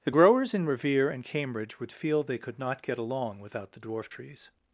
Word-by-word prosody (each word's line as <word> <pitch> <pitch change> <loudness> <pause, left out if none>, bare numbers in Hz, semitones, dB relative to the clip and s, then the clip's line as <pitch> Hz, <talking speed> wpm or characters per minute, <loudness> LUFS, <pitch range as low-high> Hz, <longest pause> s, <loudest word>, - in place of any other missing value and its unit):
The 145 - 0
growers 220 - +7
in 190 -5 +1
Revere 140 0 +2
and 130 -3 -6
Cambridge 120 -6 -5
would 120 - -9
feel 155 -2 0
they 135 -4 -4
could 125 +2 -12
not 130 0 -4
get 120 - -4
along 115 -3 -4
without 100 -1 -10
the - - -20
dwarf 110 -1 -8
trees. - - -13
130 Hz, 215 wpm, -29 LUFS, 115-150 Hz, -, growers